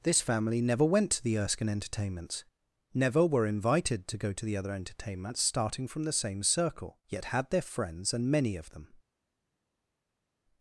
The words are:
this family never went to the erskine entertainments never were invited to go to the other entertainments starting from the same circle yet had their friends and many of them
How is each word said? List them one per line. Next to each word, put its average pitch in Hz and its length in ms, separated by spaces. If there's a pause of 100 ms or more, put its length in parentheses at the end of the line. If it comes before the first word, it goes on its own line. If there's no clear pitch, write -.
this - 180
family 113 400
never 120 220
went 180 280
to - 120
the 110 140
erskine 104 320
entertainments 101 760 (500)
never 131 320
were 135 200
invited 107 640
to 104 100
go 101 160
to - 120
the 104 120
other 98 140
entertainments 98 720
starting 123 460
from 156 180
the 156 60
same 101 300
circle 143 680
yet - 180
had 131 240
their 185 120
friends 90 520
and 120 180
many 135 240
of 80 160
them 76 220 (1700)